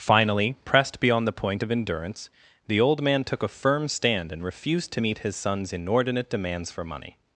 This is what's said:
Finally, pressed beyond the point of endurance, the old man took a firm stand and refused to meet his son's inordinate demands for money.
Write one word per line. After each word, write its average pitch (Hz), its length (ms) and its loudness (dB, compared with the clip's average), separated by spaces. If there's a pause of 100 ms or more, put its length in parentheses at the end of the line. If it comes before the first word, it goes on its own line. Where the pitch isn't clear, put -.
Finally, 107 540 4 (100)
pressed - 340 4
beyond 117 280 2
the 104 60 0
point 104 300 -2
of 113 80 -4
endurance, 101 600 -4 (400)
the 107 100 2
old 147 220 4
man 139 200 2
took - 220 -4
a 107 60 -2
firm 143 400 0
stand 98 420 0
and 80 100 -8
refused 156 520 -4
to - 80 -2
meet 110 260 -2
his 104 100 -2
son's 98 380 -4
inordinate 120 560 0
demands 90 420 -4
for 87 140 -8
money. 78 320 -12 (200)